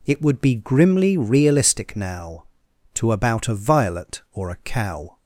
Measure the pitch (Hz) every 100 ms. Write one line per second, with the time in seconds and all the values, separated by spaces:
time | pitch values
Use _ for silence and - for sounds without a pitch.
0 | - 143 151 131 139 117 - 131 185 185
1 | 190 185 107 135 147 147 - - 101 107
2 | 92 90 85 82 - _ _ _ _ -
3 | 113 104 120 113 - 107 104 156 104 85
4 | - - _ - 90 87 - 127 101 76
5 | 76 _